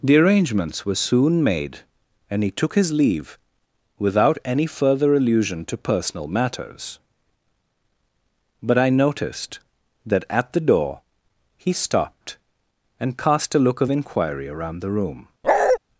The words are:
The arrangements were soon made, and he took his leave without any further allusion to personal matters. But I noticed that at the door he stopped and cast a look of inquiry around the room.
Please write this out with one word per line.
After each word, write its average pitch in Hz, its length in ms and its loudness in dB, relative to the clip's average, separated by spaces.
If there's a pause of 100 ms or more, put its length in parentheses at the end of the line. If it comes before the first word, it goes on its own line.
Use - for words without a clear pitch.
The 139 140 6
arrangements 156 680 2
were 98 100 -2
soon 151 480 2
made, 78 360 -2 (500)
and 104 140 -2
he 101 80 -2
took - 240 -4
his 190 160 2
leave 117 460 0 (640)
without 104 460 2
any 131 200 0
further 143 500 2
allusion 110 500 0
to - 120 -6
personal 87 500 -4
matters. - 720 -6 (1600)
But 120 140 2
I 131 120 2
noticed 135 680 -2 (460)
that 101 240 0
at 117 240 -2
the 170 60 0
door 87 420 2 (540)
he - 180 -4
stopped - 640 -4 (640)
and 131 180 -6
cast - 380 0
a 151 40 6
look 127 220 2
of 131 100 0
inquiry 82 580 -2
around 82 340 -8
the 98 100 -4
room. 104 380 -4 (720)